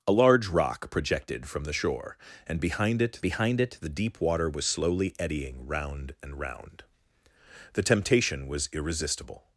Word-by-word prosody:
A - - +6
large 125 +1 +8
rock 85 -2 0
projected - - -2
from 75 - -6
the 75 - -6
shore, - - -2 0.3
and 80 +1 -3
behind 105 +7 +1
it 120 - -3
behind 110 +6 +1
it 125 - -3
the 80 - -7
deep 100 +10 -4
water 85 0 +1
was 75 - -3
slowly 90 +2 +1
eddying 65 -4 -5
round 70 -2 -6
and 70 0 -13
round. 70 -4 -9 0.9
The - - 0
temptation 95 - +4
was 75 +1 -2
irresistible. 80 +1 -3
80 Hz, 155 wpm, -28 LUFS, 75-105 Hz, 0.9 s, large